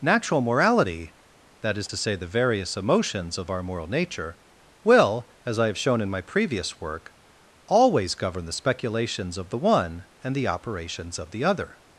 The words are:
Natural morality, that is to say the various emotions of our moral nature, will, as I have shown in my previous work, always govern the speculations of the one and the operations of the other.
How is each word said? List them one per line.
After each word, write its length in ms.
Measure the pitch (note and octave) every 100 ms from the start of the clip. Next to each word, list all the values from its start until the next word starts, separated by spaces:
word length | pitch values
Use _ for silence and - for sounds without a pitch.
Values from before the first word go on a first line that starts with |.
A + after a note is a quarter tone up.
Natural 380 | C#3+ A3+ - D#3
morality, 720 | A#2+ A#2+ G3 A#3+ G#2 E2 E2 - _ - - _
that 160 | A2+ G#2
is 100 | G2
to 100 | -
say 180 | A2+ G2
the 100 | F2
various 520 | A2 B2 G#2+ F#2 -
emotions 600 | G2 G3 - G#2 E2+ F2+
of 120 | F2+
our 120 | F#2
moral 260 | F#2 F2+ D#2+
nature, 500 | C3+ F3+ - E2 - _ _ - _
will, 460 | G#3 A#3+ A#2+ A2+ - - -
as 140 | A2
I 60 | A2+
have 100 | F#2+
shown 220 | C#3 A#2
in 100 | G2+
my 120 | F#2+
previous 580 | - G3 A3 G#2+ D#2+ -
work, 340 | D#2+ D#2 - _ _ _ _ _ -
always 480 | G3 B3+ D3 F2+ -
govern 300 | G2 F2+ E2
the 80 |
speculations 840 | - C3+ B2+ A#2+ A2+ A#2 - F#2 F2+
of 140 | F2
the 80 | A#2+
one 480 | F#3+ F#3+ E2+ E2+ - _
and 100 | C3
the 140 | C#3 A2+
operations 720 | F2 - F#2+ E2 - E2+ -
of 120 | D#2
the 120 | G#2+
other. 380 | D#3 F#2 F2 - _